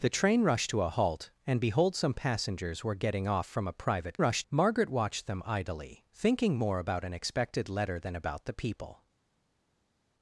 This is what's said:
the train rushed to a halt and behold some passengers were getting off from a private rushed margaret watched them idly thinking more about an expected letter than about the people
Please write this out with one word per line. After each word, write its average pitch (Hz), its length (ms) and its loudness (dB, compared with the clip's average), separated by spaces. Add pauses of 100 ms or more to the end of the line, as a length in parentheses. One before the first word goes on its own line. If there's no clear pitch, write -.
the 123 80 2
train 214 320 4
rushed 151 300 2
to 110 120 2
a 85 80 2
halt 87 420 0 (140)
and 131 140 2
behold 127 340 4
some 143 200 0
passengers 95 720 -4
were 107 100 -2
getting 98 320 0
off 95 200 0
from 101 200 -4
a 87 60 -4
private 90 480 -2
rushed 131 340 0
margaret 208 380 2
watched 117 380 -2
them 95 180 -4
idly 92 680 -6
thinking 214 440 2
more 104 220 2
about 90 240 -2
an 90 100 -6
expected - 560 -4
letter 95 300 -2
than 87 160 -6
about 82 300 -6
the 127 80 -6
people - 500 -8 (1200)